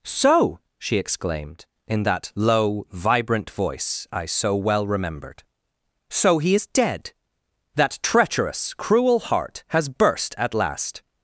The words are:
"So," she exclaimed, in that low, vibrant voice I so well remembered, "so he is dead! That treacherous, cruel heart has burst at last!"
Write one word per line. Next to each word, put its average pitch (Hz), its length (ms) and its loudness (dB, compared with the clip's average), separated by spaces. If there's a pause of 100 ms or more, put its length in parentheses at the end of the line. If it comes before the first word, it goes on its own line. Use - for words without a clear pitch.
"So," 269 560 2 (180)
she - 200 -2
exclaimed, 78 680 -6 (220)
in 107 160 0
that 95 320 -2
low, 107 560 2
vibrant 110 580 -2
voice - 640 -6
I 85 140 -6
so 101 300 -2
well 104 320 0
remembered, 82 560 -6 (680)
"so 175 280 2
he 170 180 2
is 208 140 0
dead! 175 440 0 (640)
That 143 260 0
treacherous, - 720 0
cruel 240 460 2
heart - 480 -2
has 156 220 0
burst - 480 0
at 117 160 -2
last!" 85 480 -4 (220)